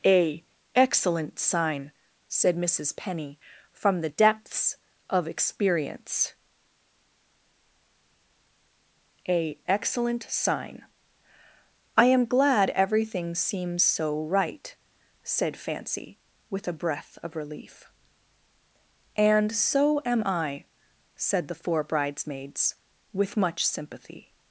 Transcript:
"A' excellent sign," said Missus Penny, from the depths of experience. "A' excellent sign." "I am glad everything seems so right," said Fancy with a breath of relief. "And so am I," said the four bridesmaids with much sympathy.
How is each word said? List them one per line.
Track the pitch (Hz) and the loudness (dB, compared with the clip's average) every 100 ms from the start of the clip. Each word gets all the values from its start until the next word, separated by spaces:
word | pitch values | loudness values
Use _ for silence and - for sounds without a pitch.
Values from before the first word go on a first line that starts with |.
"A' | 196 185 165 151 _ _ _ | 6 6 4 -2 _ _ _
excellent | - 262 - 185 170 156 - | 4 4 4 0 0 -4 -4
sign," | - 170 160 143 143 _ _ _ _ | -2 0 0 -2 -8 _ _ _ _
said | - 190 170 | 0 2 2
Missus | 175 - 147 | -2 -2 -6
Penny, | - - 170 143 147 - - _ | -6 -6 -6 -8 -12 -20 -20 _
from | _ 202 180 | _ 0 2
the | 160 | -2
depths | - 214 220 - - - - _ _ - | 4 4 4 -8 -4 -4 -4 _ _ -2
of | 190 156 | -2 -2
experience. | - - - 196 170 143 - - - - - _ _ _ _ _ _ _ _ _ _ _ _ _ _ _ _ _ _ _ _ _ _ _ _ _ _ _ _ - | -4 -4 0 2 2 -2 -8 -8 -4 -4 -6 _ _ _ _ _ _ _ _ _ _ _ _ _ _ _ _ _ _ _ _ _ _ _ _ _ _ _ _ 0
"A' | 175 160 147 - | 0 0 -4 0
excellent | 208 - - 240 240 - | 0 0 -2 -2 -2 -4
sign." | - - 143 - - - _ _ _ _ - - _ _ _ _ - | -4 0 -2 -4 -14 -20 _ _ _ _ -20 -20 _ _ _ _ 4
"I | |
am | 247 254 233 | 6 4 4
glad | 254 277 233 196 | 2 4 4 2
everything | - 190 220 220 180 170 | 2 2 0 0 -4 -4
seems | 170 - 190 180 175 | -4 -4 -4 -4 0
so | - - 156 151 | 0 0 -2 -2
right," | 156 196 165 - - - _ _ _ _ | 0 0 0 -6 -18 -20 _ _ _ _
said | - - 165 143 | -8 -2 -2 -2
Fancy | - 151 - - - 202 _ _ _ | -8 -8 -8 -10 -10 -18 _ _ _
with | 196 185 | -6 -6
a | 156 | -4
breath | 170 143 - - | -4 -4 -8 -14
of | 165 | -10
relief. | 156 147 151 - - - _ _ _ _ _ _ _ _ _ _ _ _ - | -8 -8 -10 -14 -20 -20 _ _ _ _ _ _ _ _ _ _ _ _ 2
"And | 214 214 208 | 4 4 2
so | 214 - 277 294 302 | 0 0 2 2 2
am | 247 240 208 | 0 0 0
I," | 175 151 143 - _ _ _ _ | -2 -2 -6 -12 _ _ _ _
said | - - 180 143 | -8 -2 -2 -2
the | 165 | -6
four | - 165 | -2 0
bridesmaids | 151 156 143 143 - 135 139 - - - _ _ _ | 0 -2 -2 -4 -8 -8 -8 -4 -4 -4 _ _ _
with | 190 196 | -4 -2
much | - 180 - | 2 0 0
sympathy. | - - 147 123 - - _ _ _ | -4 -4 -10 -14 -14 -18 _ _ _